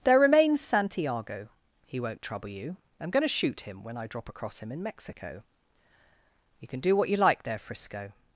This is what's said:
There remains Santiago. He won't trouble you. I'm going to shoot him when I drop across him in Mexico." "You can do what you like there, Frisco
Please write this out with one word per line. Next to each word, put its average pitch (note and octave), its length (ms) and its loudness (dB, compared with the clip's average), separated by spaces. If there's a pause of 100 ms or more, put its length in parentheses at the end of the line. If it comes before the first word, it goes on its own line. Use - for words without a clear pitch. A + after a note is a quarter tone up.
There B3+ 160 8
remains D4+ 420 6
Santiago. B2 840 -2 (380)
He C3 140 -6
won't A#2 240 -6
trouble G#2 260 -8
you. G#2 280 -8 (220)
I'm E3 120 -8
going C4 100 2
to D#4 80 0
shoot - 320 -2
him G2 220 -14
when A2+ 140 -10
I A2+ 100 -8
drop A2+ 220 -10
across - 300 -8
him A2 120 -10
in D3 100 -8
Mexico." G2 640 -8 (1160)
"You - 80 -16
can C3 120 -8
do F3+ 160 4
what G3 120 2
you G3 100 0
like G3 260 4
there, A2+ 160 -6
Frisco - 520 -8 (240)